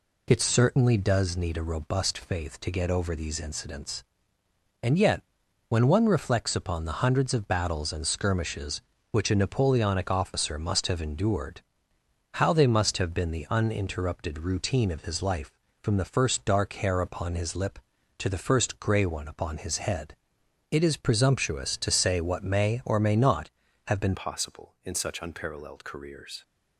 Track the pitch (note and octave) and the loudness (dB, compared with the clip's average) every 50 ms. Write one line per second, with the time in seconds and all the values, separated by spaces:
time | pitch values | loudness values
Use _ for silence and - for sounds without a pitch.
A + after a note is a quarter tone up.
0 | _ _ _ _ _ - B2+ - - - - - A#2+ B2 - C#3 B2 B2 A#2+ G#2 | _ _ _ _ _ 2 2 2 2 0 4 4 4 4 4 4 4 4 4 4
1 | F#2+ G#2 F#2+ F#2+ G2 F2 E2+ F2+ F2 E2+ E2 E2+ E2 E2 E2 D#2+ D#2+ _ - F#2+ | 2 2 2 2 2 0 -2 -2 -4 -4 -4 -4 -4 -4 -4 -6 -4 _ -2 0
2 | - - - - - _ G2 E2+ D2+ - - - - - F2+ F#2+ F2+ F2 F2+ F2+ | 0 -2 -4 -6 -8 _ -6 -6 -6 -10 -12 -8 -8 -6 -2 -2 0 0 0 0
3 | F2 F2 E2 D#2 D#2+ D#2 D#2 D#2+ D#2+ D#2 D2+ - - - D#2 D2+ C#2+ - - - | 0 -2 -4 -4 -4 -6 -6 -6 -8 -8 -8 -10 -10 -10 -10 -10 -10 -10 -12 -12
4 | - _ _ _ _ _ _ _ _ _ _ _ _ _ _ _ - A#2 C#3+ F#3 | -14 _ _ _ _ _ _ _ _ _ _ _ _ _ _ _ 0 2 4 4
5 | G#3+ E3 G2 D#2+ _ _ _ _ _ _ _ _ _ _ A2+ A2+ A#2+ C3 F3+ A3 | 4 4 2 0 _ _ _ _ _ _ _ _ _ _ 2 4 6 6 6 6
6 | A#3 A3 F#3 - - - B2 - - - - F#2+ - - F2+ E2 D#2+ D#2+ - - | 4 4 2 2 2 0 -2 0 0 -2 -4 -4 -4 -4 -4 -4 -4 -6 -2 0
7 | - B2+ B2+ C3+ C3+ B2+ - A#2 G#2 - F#2+ F2+ F2 F2+ E2 D2+ D#2 - - D#2 | 2 2 4 2 2 0 -2 -4 -2 -2 -2 0 0 -2 -2 -2 -4 -6 -6 -4
8 | D#2 - - - - G2+ F#2+ F2+ E2 - - C#2+ D2 D2 - - _ _ _ _ | -4 -4 -4 0 0 0 0 0 -2 -4 -6 -8 -8 -8 -8 -10 _ _ _ _
9 | _ _ - A2 F#2+ - A2 G2+ G2 F#2 - - C3+ C3+ C3 B2 A2 G2+ G2 F#2+ | _ _ -2 -2 2 2 2 2 2 2 2 2 2 4 4 4 2 2 0 0
10 | F2 - F#2+ F#2+ F#2 - - - - - D#2+ D#2 D#2+ F2 - - - - F#2 E2+ | 0 0 0 0 0 -2 -4 -6 -4 -4 -4 -6 -4 -2 -2 -2 -2 -2 -4 -2
11 | D#2+ D2+ D2 D#2 G2 A2 G#2 D#2 C#2 - - - _ _ _ _ _ _ _ _ | -4 -6 -4 0 0 0 0 0 -4 -8 -12 -16 _ _ _ _ _ _ _ _
12 | _ _ _ _ _ _ - - C#3+ E3 F3 D#3 D3 B2 A2+ G#2+ G#2 - - - | _ _ _ _ _ _ -2 0 2 4 6 6 6 6 6 4 2 2 0 0
13 | F#2+ E2+ E2+ F2+ F2+ E2+ D#2+ E2 D2+ - A2 A2+ A2+ A2 A2 G#2+ G2 F#2 - - | -2 -2 0 -2 -2 -2 -2 -6 -4 -2 0 0 2 0 0 -2 -4 -4 -4 -2
14 | F2+ F2+ E2+ _ - F2 D2+ D#2 D#2 F#2 F#2 F#2 - - C3+ C3 A2+ F#2+ E2 D2+ | -2 -2 -4 _ -8 -8 -8 -4 -4 -2 -2 -2 -2 0 0 2 2 0 -2 -4
15 | - E2+ D#2+ - F2+ G2 F#2 D#2 C#2 - _ _ _ _ _ _ - - G#2 G2 | -8 -8 -6 -2 -2 -2 -2 -2 -6 -10 _ _ _ _ _ _ -2 0 0 0
16 | E2 - - B2+ C3 B2 - - _ - G2 G2+ G2+ - - - - G2 F#2 F2+ | 0 0 2 2 2 2 0 -2 _ 2 2 2 2 -2 -4 -4 -2 0 2 0
17 | F2+ - - - F2 F2 F2 F2 E2+ E2 - F2+ F#2+ G2 - - _ _ _ _ | 0 -2 -4 -8 -6 -4 -4 -4 -4 -4 -4 -4 -4 -4 -6 -10 _ _ _ _
18 | _ _ _ - - F#2+ F#2+ F2+ - - C3+ B2 - - - _ - - G#2 G#2 | _ _ _ -6 -4 -4 -4 -2 0 2 2 2 2 -2 -6 _ 0 2 2 2
19 | G2+ F2+ D#2+ D2+ D2+ D2+ - - F2 E2 D#2+ D#2+ - E2 - - - - G2 E2 | 2 2 -2 -6 -10 -12 -6 -6 -6 -6 -4 -8 -6 -6 -6 -4 -2 -2 -4 -4
20 | - - - _ _ _ _ _ _ _ _ _ _ _ - D#3 E3+ E3 C#3+ - | -6 -12 -18 _ _ _ _ _ _ _ _ _ _ _ 0 2 2 2 0 0
21 | - - A#2 G#2+ C3 C#3 C3+ - - - D#2 C#2 C2 - - - - G#2 - - | 0 2 4 4 6 4 4 2 0 -4 -4 -6 -6 -6 -6 -4 -2 0 0 2
22 | - F#2+ F#2 F2 E2 F2 F2+ - F#2+ F#2+ F#2+ G2+ G#2 G#2+ A2+ B2+ - - A2 G#2 | 2 2 2 2 0 -2 -2 -2 0 0 2 2 2 2 0 -2 -2 0 2 2
23 | G#2+ G#2+ G#2+ A2 B2+ C#3 G#2+ D#2 D#2 - _ _ _ _ _ _ _ - G#2+ G2+ | 4 4 4 6 4 4 4 2 -4 -10 _ _ _ _ _ _ _ -2 -2 0
24 | G#2 G2 F#2 - - - - - - - _ - - _ _ _ _ F#2 F2+ - | 2 0 0 0 -4 -8 -6 -6 -8 -8 _ -20 -20 _ _ _ _ -6 -6 -4
25 | - F2 - - E2+ F2 D#2+ - - D#2+ D2+ D2 D2 C#2+ C#2 C2 - - - C#2+ | -4 -4 -6 -6 -10 -10 -10 -8 -8 -8 -8 -8 -12 -14 -14 -14 -14 -12 -12 -12
26 | C#2 C#2+ C#2 C2 - - - - _ _ _ _ _ _ _ | -12 -12 -14 -16 -16 -16 -16 -18 _ _ _ _ _ _ _